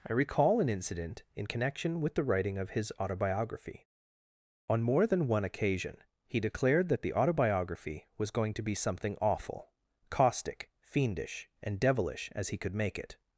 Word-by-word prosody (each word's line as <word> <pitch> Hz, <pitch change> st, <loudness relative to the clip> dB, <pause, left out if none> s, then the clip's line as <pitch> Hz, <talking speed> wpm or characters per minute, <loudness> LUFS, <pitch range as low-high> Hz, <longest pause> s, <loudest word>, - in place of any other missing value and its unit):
I -, -, -2 dB
recall 145 Hz, -, +5 dB
an 145 Hz, -, +3 dB
incident 90 Hz, -5 st, -4 dB
in 105 Hz, -, -6 dB
connection 140 Hz, +9 st, -2 dB
with 150 Hz, +2 st, -1 dB
the 170 Hz, -, +2 dB
writing 95 Hz, -5 st, +1 dB
of 95 Hz, -1 st, -5 dB
his 110 Hz, -3 st, -2 dB
Autobiography. 95 Hz, +3 st, -3 dB, 0.8 s
On 115 Hz, +1 st, +3 dB
more 135 Hz, -, +5 dB
than 180 Hz, -8 st, +2 dB
one 105 Hz, -4 st, +2 dB
occasion, 95 Hz, -1 st, -1 dB, 0.3 s
he -, -, 0 dB
declared 130 Hz, -, +3 dB
that 150 Hz, -, +1 dB
the -, -, -2 dB
Autobiography 95 Hz, -, +1 dB
was 105 Hz, 0 st, -2 dB
going 110 Hz, -2 st, 0 dB
to 115 Hz, -, -6 dB
be 105 Hz, -1 st, -2 dB
something 100 Hz, +2 st, -2 dB
awful -, -, -1 dB, 0.4 s
caustic, -, -, +2 dB
fiendish, 130 Hz, -, -2 dB
and 100 Hz, -2 st, -4 dB
devilish 130 Hz, 0 st, +1 dB
as -, -, -3 dB
he -, -, -4 dB
could 95 Hz, -, -5 dB
make 105 Hz, -2 st, -1 dB
it. -, -, -10 dB
110 Hz, 165 wpm, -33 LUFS, 95-135 Hz, 0.8 s, recall